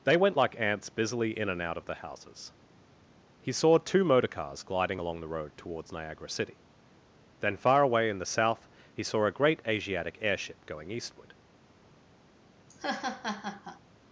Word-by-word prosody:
They 165 - +7
went 195 -4 +4
like 125 -3 +3
ants 105 -3 0
busily 110 0 -1
in 105 -2 -2
and 90 -2 -2
out 85 -1 -3
of - - -10
the - - -5
houses. - - -14 0.9
He 130 - -4
saw 160 +4 +7
two 190 +3 +3
motor 130 -6 +6
cars - - -8
gliding 95 0 -1
along 85 -1 -5
the 80 - -10
road 80 -3 -7
towards 80 -3 -11
Niagara 80 -3 -10
city. - - -4 0.8
Then 105 -1 0
far 130 +6 +6
away 115 -5 +4
in 100 -3 -4
the 85 - -6
south 115 0 +1 0.3
he - - -6
saw 105 -1 +1
a 105 - +3
great 150 +3 +3
Asiatic 100 -5 -2
airship - - -2
going 75 +6 -11
eastward. 120 +2 -9
105 Hz, 155 wpm, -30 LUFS, 85-125 Hz, 0.9 s, They